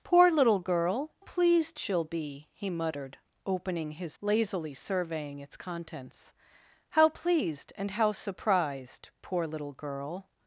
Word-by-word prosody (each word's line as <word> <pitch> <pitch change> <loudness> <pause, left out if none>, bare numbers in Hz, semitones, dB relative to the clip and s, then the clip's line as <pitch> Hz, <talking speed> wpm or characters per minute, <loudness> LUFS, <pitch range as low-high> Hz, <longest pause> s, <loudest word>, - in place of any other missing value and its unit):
"Poor 355 0 +8
little 260 -10 +6
girl, 185 - 0
pleased 345 -4 +3
she'll 175 -5 0
be!" 150 -3 -6
he 200 -2 -5
muttered, 160 -6 -4 0.3
opening 180 -4 -2
his 160 0 -7
lazily 205 -7 0
surveying 160 -4 -3
its 140 +1 -12
contents; 170 -7 -9 0.6
"how 315 0 +8
pleased 310 - -1
and 200 -1 -4
how 210 0 +3
surprised? 180 - -1
Poor 175 -3 -1
little 150 -2 -6
girl. 145 +7 -7
175 Hz, 125 wpm, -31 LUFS, 150-210 Hz, 0.6 s, Poor